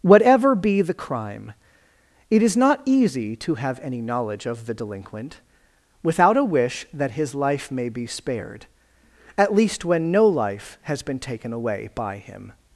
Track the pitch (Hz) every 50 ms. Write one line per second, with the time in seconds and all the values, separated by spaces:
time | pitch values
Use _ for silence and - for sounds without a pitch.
0 | - 180 202 214 226 240 262 247 247 277 262 190 175 214 196 196 185 160 - -
1 | - - 139 117 110 104 104 107 104 110 107 _ _ _ _ _ _ _ _ _
2 | _ _ _ _ _ _ 220 220 220 226 - 240 254 277 294 277 269 262 262 269
3 | 247 185 131 131 110 104 113 - - - 160 113 135 131 127 - - 139 127 120
4 | 113 117 120 123 120 107 104 98 - 120 117 113 113 117 113 - 117 104 104 98
5 | 95 - - 107 117 151 - - _ _ _ _ _ _ _ _ _ _ _ _
6 | - 165 160 - 175 190 226 269 285 214 165 135 120 123 - - - _ - 143
7 | 143 127 104 143 156 131 131 143 139 139 143 139 - - 135 127 123 120 113 123
8 | 120 113 - - _ - 127 110 - - - - - _ _ _ _ _ _ _
9 | _ _ _ _ _ - - - 202 202 214 202 226 202 - - - 170 175 165
10 | 165 165 175 202 220 214 175 139 110 101 98 104 - - - _ _ - 147 139
11 | - - 135 127 - 139 123 113 - 117 113 117 117 117 104 98 107 107 _ 120
12 | 113 101 98 101 - - 101 101 98 101 - _ _ _ _